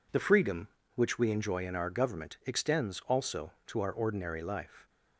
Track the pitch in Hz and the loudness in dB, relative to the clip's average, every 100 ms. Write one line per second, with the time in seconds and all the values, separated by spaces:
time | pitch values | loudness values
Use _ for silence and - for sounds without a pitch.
0 | _ 123 - 202 135 85 - _ _ - | _ -2 6 6 6 -2 -8 _ _ 0
1 | 120 - 117 107 107 92 92 90 87 90 | 2 4 2 2 0 -2 -2 -2 -2 0
2 | 127 85 78 - - 123 - 156 110 90 | 0 -2 -10 -10 -6 -2 0 0 0 -6
3 | - 131 - 85 76 _ - 113 98 110 | 0 0 0 -6 -8 _ -6 -2 -2 0
4 | 110 104 85 82 85 101 - - - _ | -2 0 -4 -4 -4 -6 -8 -18 -20 _
5 | _ | _